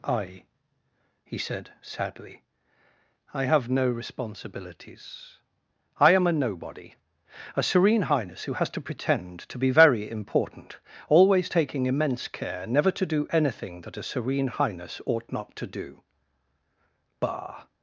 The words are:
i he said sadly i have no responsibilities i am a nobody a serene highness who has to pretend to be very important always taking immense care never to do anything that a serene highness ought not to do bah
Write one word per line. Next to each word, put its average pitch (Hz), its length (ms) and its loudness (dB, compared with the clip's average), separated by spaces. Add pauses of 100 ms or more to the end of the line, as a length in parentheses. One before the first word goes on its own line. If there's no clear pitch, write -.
i 95 420 -4 (760)
he - 140 -10
said - 340 -8 (100)
sadly - 640 -10 (880)
i 135 120 -2
have 143 240 2
no 131 180 2
responsibilities 104 1500 -8 (640)
i 156 140 8
am 185 140 6
a 170 40 4
nobody 90 640 -4 (600)
a 139 80 0
serene 202 400 4
highness 110 400 -2
who 135 120 -4
has - 140 -2
to - 120 -6
pretend 90 580 -4
to - 180 -12
be 131 140 2
very 127 380 6
important 107 680 -4 (280)
always 185 420 6
taking 147 380 0
immense 135 420 0
care 92 380 -8
never 143 240 2
to - 160 -2
do 147 260 -2
anything 117 500 -2
that - 160 -12
a 101 60 -8
serene 135 440 -2
highness 98 580 -4
ought 113 260 -2
not 110 260 -6
to 113 100 -6
do 92 340 -10 (1160)
bah - 460 -6 (180)